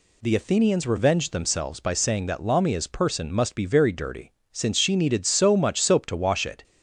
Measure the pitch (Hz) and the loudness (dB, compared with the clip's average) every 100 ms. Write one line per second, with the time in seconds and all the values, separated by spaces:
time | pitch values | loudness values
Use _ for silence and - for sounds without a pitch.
0 | _ _ 117 110 - 196 220 185 127 104 | _ _ 0 0 2 2 2 2 0 2
1 | 123 170 - 90 85 87 69 - 92 87 | 2 2 -2 -4 -4 -4 -6 -6 -4 -2
2 | - 107 90 85 95 147 185 90 - - | -2 -2 -4 -4 -2 0 0 -2 -6 -4
3 | 175 - 78 98 123 - 95 143 135 85 | -4 -2 -4 -2 -2 -4 2 4 2 0
4 | 69 - - _ _ - 117 98 - 190 | -8 -10 -16 _ _ -6 -2 0 0 2
5 | 156 110 - - 196 202 127 - - 170 | 2 0 0 2 4 4 0 0 2 2
6 | - 85 92 98 - - - _ | 2 -2 0 0 -4 -10 -20 _